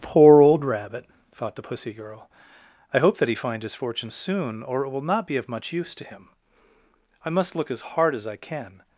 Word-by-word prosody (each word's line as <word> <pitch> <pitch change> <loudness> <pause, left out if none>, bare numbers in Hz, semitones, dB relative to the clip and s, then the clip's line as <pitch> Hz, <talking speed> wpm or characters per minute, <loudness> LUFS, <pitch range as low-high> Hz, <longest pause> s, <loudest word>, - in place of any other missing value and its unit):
"Poor 150 -3 +9
old 145 0 +6
rabbit," 105 -6 -6 0.3
thought - - -9
the - - -12
pussy - - -9
girl. 110 0 -17 0.6
"I - - +4
hope - - +3
that - - +1
he 115 - 0
find 115 -2 -6
his 110 - -5
fortune 120 -2 -6
soon, 115 - -3
or 130 +2 -4
it 135 - -8
will 135 0 -7
not 195 +7 -2
be 145 -5 -3
of 130 - -7
much 115 -3 -8
use 170 0 -5
to - - -12
him. - - -20 0.9
I 165 - -5
must 185 +2 -2
look 155 -4 -5
as 120 - -6
hard 165 +3 0
as 110 - -10
I 105 -2 -9
can." 115 - -12
135 Hz, 220 wpm, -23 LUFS, 110-160 Hz, 0.9 s, Poor